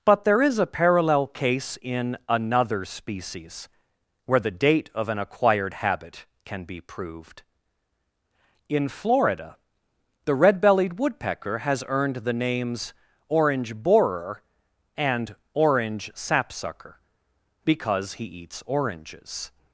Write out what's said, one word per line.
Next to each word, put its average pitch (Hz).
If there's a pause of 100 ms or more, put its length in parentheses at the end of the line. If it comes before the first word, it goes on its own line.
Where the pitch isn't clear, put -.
But 202
there 214
is 269
a 208
parallel 165
case 131
in 123 (100)
another 113
species - (560)
where 127
the 107
date 143
of 110
an 104
acquired 101
habit 87 (200)
can 92
be 85
proved. 82 (1200)
In 143
Florida 131 (680)
the 147
red 180
bellied 190
woodpecker 113
has 139
earned 135
the 117
names 123 (340)
Orange 139
Borer 107 (540)
and 120 (200)
Orange 123
Sapsucker - (680)
because 104
he 117
eats 87
oranges. 104 (220)